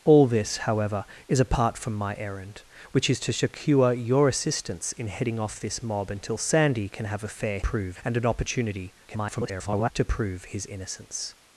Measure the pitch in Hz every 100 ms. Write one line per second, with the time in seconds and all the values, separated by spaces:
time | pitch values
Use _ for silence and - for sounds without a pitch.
0 | - 151 131 117 104 - - 107 104 101
1 | - - - 135 127 - 117 - - 104
2 | 101 104 104 98 95 - - - - 139
3 | - 127 - - 127 - - 139 123 123
4 | 117 131 143 - 156 - - 87 - -
5 | 113 - 113 113 107 - 110 - 117 104
6 | 98 95 - 110 - 160 151 117 98 -
7 | 107 104 107 - 110 98 - 117 92 90
8 | - 120 117 110 - - 110 98 92 _
9 | - 107 104 - 120 95 95 104 117 -
10 | 127 - 104 92 - 104 - 101 92 -
11 | - - - - _